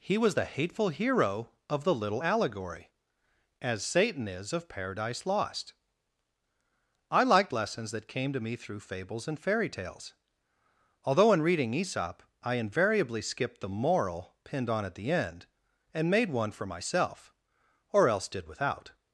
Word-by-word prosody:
He 190 - +1
was 220 -3 +4
the - - -1
hateful 170 +8 0
hero 140 - +1 0.2
of 145 -1 -1
the 185 - +4
little 105 -1 -3
allegory, 95 - -1 0.7
as 115 -5 -1
Satan 175 - +2
is 95 +2 -8
of 170 0 -3
"Paradise 110 +5 -5
Lost." 195 +2 -1 1.4
I - - +6
liked 190 -5 +6
lessons 110 +1 -3
that 110 -1 -8
came 135 +2 -1
to 135 - -3
me 115 +2 -4
through 105 -3 -12
fables 100 +7 -7
and 155 -2 -4
fairy 195 +3 +1
tales, 95 -7 -10 0.9
although, 195 +11 +7
in 155 - +5
reading 150 -9 +3
Aesop, 155 - -3 0.2
I 125 0 -1
invariably 120 - +2
skipped - - -4
the 100 - -7
"moral" 100 - 0
pinned 130 -5 -4
on 110 -2 0
at 90 -3 -9
the 120 - -3
end, 90 - -1 0.5
and 160 +2 +1
made 220 +2 +5
one 115 -6 -1
for - - -9
myself, - - -2 0.6
or - - +7
else - - 0
did - - -9
without. - - -3
125 Hz, 155 wpm, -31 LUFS, -, 1.4 s, although